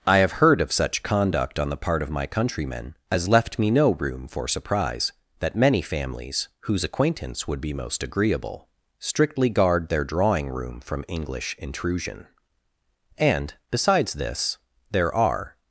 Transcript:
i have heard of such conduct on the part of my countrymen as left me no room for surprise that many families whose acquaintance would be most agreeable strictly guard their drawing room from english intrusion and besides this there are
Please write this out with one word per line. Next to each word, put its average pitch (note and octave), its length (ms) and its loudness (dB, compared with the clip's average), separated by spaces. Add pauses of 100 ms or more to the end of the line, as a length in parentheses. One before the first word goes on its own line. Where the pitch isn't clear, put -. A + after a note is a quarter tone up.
i F#2+ 120 6
have F#2+ 160 4
heard D3+ 280 6
of D2+ 100 0
such - 320 0
conduct F#2 560 0
on D2 100 0
the C#2+ 80 -4
part E2 240 -2
of D2 80 -4
my C#2+ 160 -4
countrymen C#2 720 -4 (160)
as F2+ 180 0
left A2+ 300 4
me G#2+ 100 2
no B2+ 240 4
room C2 340 -4
for B1 200 -6
surprise D2+ 640 -2 (280)
that - 160 -2
many A#2+ 260 4
families C2+ 680 -6 (120)
whose G2+ 220 0
acquaintance - 640 -2
would C#2+ 140 -4
be D2 120 -4
most B1+ 280 -4
agreeable C#2 680 -2 (320)
strictly D3 500 0
guard F2+ 400 2
their D#2 140 0
drawing D#2 460 0
room B1 300 -8
from C#2+ 280 -6
english C#2 520 -6
intrusion D2 680 -6 (920)
and F2 360 2 (140)
besides E3+ 460 2
this - 440 -4 (340)
there F2 220 2
are F#2+ 420 0 (140)